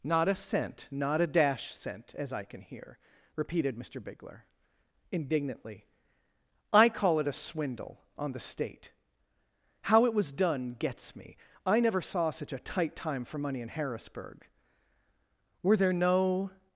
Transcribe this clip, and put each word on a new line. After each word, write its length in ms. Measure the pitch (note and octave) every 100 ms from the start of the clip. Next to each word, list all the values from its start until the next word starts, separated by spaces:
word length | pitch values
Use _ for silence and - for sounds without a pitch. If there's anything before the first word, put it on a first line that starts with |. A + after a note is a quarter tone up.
"Not 240 | D3 E3 E3+
a 80 |
cent, 520 | F#3+ - F3+ A2 - -
not 320 | C#3 C#3+ D#3
a 60 | E3
dash 460 | D#3+ C#3+ C3 -
cent, 420 | - - G2 -
as 180 | - C3+
I 100 | A#2+
can 180 | G2+ F#2
hear," 360 | F2+ A#2+ - A#2 _ _ _
repeated 420 | - D3+ E3+ C#3 A#2
Mister 220 | - B2+
Bigler, 460 | G2+ G2+ - A2+ _ _ _ _ _ _ _
indignantly. 720 | F3+ C#3 D3+ C#3 A#2+ A#2 G#2 _ _ _ _ _ _ _ _ _
"I 160 | G#3 A#3
call 300 | A#3 G3 D#3
it 80 | C#3+
a 60 |
swindle 680 | - - D#3 C#3+ A#2 - - _ -
on 140 | C#3+
the 80 | B2
state. 540 | - - A#2+ - - _ _ _ _ _ _ _ _ _
How 220 | - A3+
it 80 | A#3+
was 200 | A3 D3
done 400 | C#3 F#3 C#3 B2
gets 420 | A#2 C#3 - -
me. 220 | - G2 - - -
I 140 | - A3
never 220 | A#3 F#3+
saw 300 | - F#3 D#3+
such 220 | - D3
a 60 | C3
tight 360 | - - E3
time 300 | - E3 C3+
for 120 | A#2+ D3+
money 240 | C#3+ C3
in 80 | A#2
Harrisburg." 800 | D#3+ C#3+ A2+ - - G2+ - - _ _ _ _ _ _ _ _ _ _ _
"Were 160 | F3+ G#3
there 160 | F#3+
no 580 | F3 F3+ F#3 F#3+ F#3 F#3+ - _